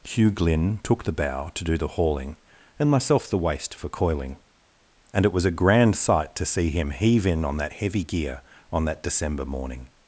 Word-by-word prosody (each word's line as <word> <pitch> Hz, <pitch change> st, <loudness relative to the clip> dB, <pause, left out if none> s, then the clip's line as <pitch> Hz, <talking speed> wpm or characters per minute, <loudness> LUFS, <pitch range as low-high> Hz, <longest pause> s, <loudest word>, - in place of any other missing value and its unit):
Hugh 110 Hz, -3 st, +3 dB
Glynn 85 Hz, +2 st, +1 dB
took -, -, +1 dB
the -, -, -2 dB
bow 70 Hz, +6 st, -4 dB
to -, -, -5 dB
do 80 Hz, -1 st, 0 dB
the 75 Hz, -2 st, -4 dB
hauling 75 Hz, -3 st, -2 dB, 0.4 s
and 145 Hz, 0 st, +3 dB
myself 135 Hz, 0 st, +3 dB
the 100 Hz, -, +1 dB
waist 85 Hz, -6 st, -2 dB
for -, -, -10 dB
coiling, 70 Hz, -6 st, -2 dB, 0.8 s
and 100 Hz, -, +3 dB
it 105 Hz, -, +3 dB
was 90 Hz, 0 st, +1 dB
a 95 Hz, -, +3 dB
grand 100 Hz, +5 st, +5 dB
sight -, -, +1 dB
to -, -, -3 dB
see 85 Hz, -2 st, +1 dB
him 80 Hz, -4 st, -2 dB
heave 110 Hz, +6 st, +3 dB
in 85 Hz, -4 st, +1 dB
on 70 Hz, +1 st, -3 dB
that 75 Hz, +1 st, -4 dB
heavy 100 Hz, -2 st, -3 dB
gear 75 Hz, -6 st, -5 dB, 0.3 s
on 80 Hz, -1 st, 0 dB
that 80 Hz, 0 st, -4 dB
December 75 Hz, -3 st, -2 dB
morning. 65 Hz, -2 st, -9 dB
85 Hz, 200 wpm, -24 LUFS, 75-100 Hz, 0.8 s, grand